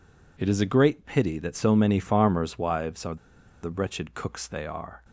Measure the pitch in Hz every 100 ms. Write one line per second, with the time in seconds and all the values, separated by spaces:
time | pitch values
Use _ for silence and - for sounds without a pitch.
0 | _ _ - - 95 101 101 131 147 -
1 | - - 95 78 85 - 110 107 104 98
2 | - 104 107 87 80 - 85 80 80 78
3 | 87 80 _ _ _ _ 85 90 92 -
4 | 85 - 98 - - 80 76 78 - -
5 | _